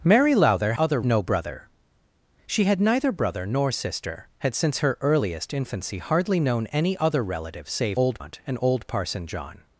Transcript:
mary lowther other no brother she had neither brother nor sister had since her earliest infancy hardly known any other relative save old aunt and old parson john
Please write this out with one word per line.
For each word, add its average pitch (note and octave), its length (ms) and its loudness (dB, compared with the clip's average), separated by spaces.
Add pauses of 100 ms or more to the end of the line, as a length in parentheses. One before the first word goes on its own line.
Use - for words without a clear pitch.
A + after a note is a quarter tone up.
mary B3+ 300 6
lowther A2 420 4
other C#3+ 300 2
no A2+ 180 4
brother E2 460 -4 (760)
she - 200 0
had F#3+ 160 2
neither A#3+ 320 2
brother F#2 320 -2
nor C3+ 260 0
sister - 560 -8 (120)
had C3 160 -2
since D3+ 240 0
her C3+ 220 0
earliest A#2 520 0
infancy G#2 460 -6
hardly F3 420 0
known A#2+ 260 0
any E3+ 300 -2
other D3 260 0
relative E2 460 -6
save A2 320 -2
old B2+ 280 0
aunt - 280 -16
and B2+ 160 -4
old B2+ 280 0
parson F#2+ 360 -4
john D2+ 360 -10 (180)